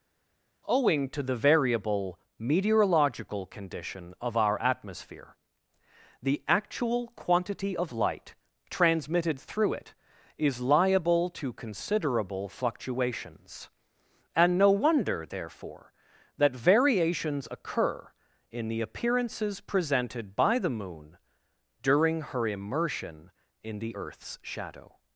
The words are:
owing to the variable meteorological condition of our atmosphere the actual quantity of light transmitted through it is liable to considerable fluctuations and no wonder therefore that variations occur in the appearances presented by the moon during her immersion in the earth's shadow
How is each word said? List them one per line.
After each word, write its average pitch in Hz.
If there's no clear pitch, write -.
owing 180
to 147
the 127
variable 113
meteorological 151
condition 90
of 120
our 107
atmosphere 104
the 135
actual 233
quantity 185
of 160
light 104
transmitted 165
through 196
it -
is 135
liable 170
to 135
considerable 110
fluctuations -
and 175
no 196
wonder 196
therefore 82
that 143
variations 170
occur 117
in 117
the 113
appearances 226
presented 123
by 190
the 185
moon 85
during 156
her 120
immersion 101
in 107
the 113
earth's -
shadow 78